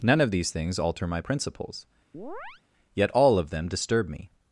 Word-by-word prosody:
None 130 +7 +5
of 140 -7 +3
these 85 -3 0
things 85 +2 -4
alter 85 +2 -2
my 85 0 -4
principles, 135 +10 -6 1.1
yet 100 0 +2
all 140 -8 +6
of 80 -5 -3
them 80 +2 -5
disturb 115 -4 -1
me. 85 +5 -13
90 Hz, 175 wpm, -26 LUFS, 85-115 Hz, 1.1 s, all